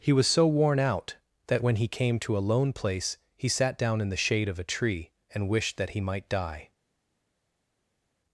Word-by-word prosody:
He 145 - +4
was 130 -1 +5
so 165 -1 +6
worn 150 -2 +4
out 130 -8 -1 0.3
that - - 0
when 120 -1 +2
he 115 +1 0
came 120 -1 0
to 110 -1 -1
a 100 - -2
lone 130 +6 +2
place 95 -6 -3 0.2
he 125 - -2
sat 130 +3 +2
down 110 -3 0
in 100 -2 -2
the 95 - 0
shade 110 -3 +2
of 95 -4 -4
a 90 0 -8
tree 95 -9 -2 0.2
and 100 -2 -3
wished 110 +1 0
that 95 -2 -3
he 105 - -5
might 95 0 -5
die. 90 -6 -5
110 Hz, 200 wpm, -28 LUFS, 100-130 Hz, 0.3 s, so